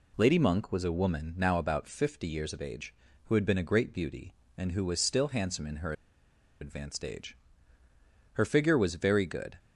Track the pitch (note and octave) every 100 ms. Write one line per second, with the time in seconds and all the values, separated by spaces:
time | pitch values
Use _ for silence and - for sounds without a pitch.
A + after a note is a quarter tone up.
0 | _ - A2+ F3 A#2+ F2+ - F#2 F2+ E2+
1 | F#2+ D#2 D#2+ F2 F#2 F2 D#2+ D2 - -
2 | D3 - F2 D#2 D2+ D2+ D2 A#1+ - _
3 | _ - - A2 F#2+ F#2 E2 G#2+ B2 -
4 | D#2 B1+ - _ _ - F#2 F#2 F#2 E2+
5 | - B2+ D3 B2+ F#2 - D2+ D2+ E2 D2+
6 | _ _ _ _ _ _ C#2+ C#2+ C#2+ -
7 | C#2+ A1 - - _ _ _ _ _ _
8 | _ _ _ - G#2+ D3+ D3+ D3+ F#2 E2
9 | G2 G#2 F2+ D2+ - - _